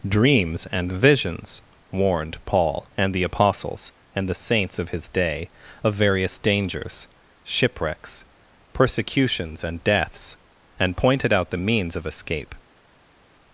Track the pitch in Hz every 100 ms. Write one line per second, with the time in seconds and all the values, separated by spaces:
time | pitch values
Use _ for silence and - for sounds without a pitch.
0 | 101 104 127 131 85 82 - 92 90 92
1 | 131 143 92 82 - - - - _ 95
2 | 98 85 78 - - 98 82 - - -
3 | 98 92 87 - 104 - - - - _
4 | _ - 95 90 - 113 92 - 82 87
5 | - 95 87 76 85 - - - 113 101
6 | 104 95 92 - 107 101 95 85 - -
7 | - _ _ _ - - 127 - 80 78
8 | - - - _ _ _ _ - 131 -
9 | 104 - 131 - 82 80 82 82 - 104
10 | 76 - - - _ _ _ - 92 90
11 | 127 135 113 101 87 87 95 117 87 85
12 | 78 - - 78 65 - _ _ _ _
13 | _ _ _ _ _